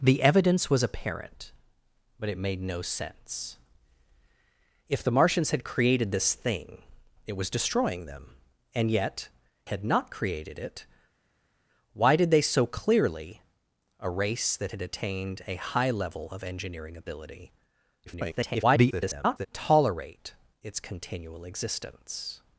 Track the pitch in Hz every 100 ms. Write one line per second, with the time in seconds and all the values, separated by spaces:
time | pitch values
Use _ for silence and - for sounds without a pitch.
0 | 131 131 131 185 180 180 - 131 117 -
1 | - 82 - - - - _ _ _ _
2 | _ _ 107 92 98 92 95 87 87 -
3 | - - - - - - _ _ _ _
4 | _ _ _ _ _ _ _ _ _ 139
5 | - 123 175 - 156 143 - - 123 127
6 | 107 98 - - 123 92 - - - -
7 | - _ - 98 95 120 - 240 233 90
8 | 78 71 - - _ _ _ 123 110 107
9 | 98 - - _ _ _ - 98 104 202
10 | - - 104 78 80 78 - - - _
11 | _ _ _ _ _ _ _ _ _ 101
12 | 117 160 170 156 - - 120 - - 226
13 | 120 78 80 107 _ _ _ _ _ _
14 | 95 90 104 117 - - - 98 90 -
15 | 104 95 95 95 - 90 - 123 131 110
16 | 90 82 78 95 92 90 92 85 78 82
17 | 82 78 76 - - _ _ _ _ _
18 | - 87 85 101 - 117 113 135 120 90
19 | - 71 226 277 - - - 156 127 85
20 | 71 - - - _ _ 110 - - 90
21 | - 90 82 82 87 90 113 - - -
22 | - - - - _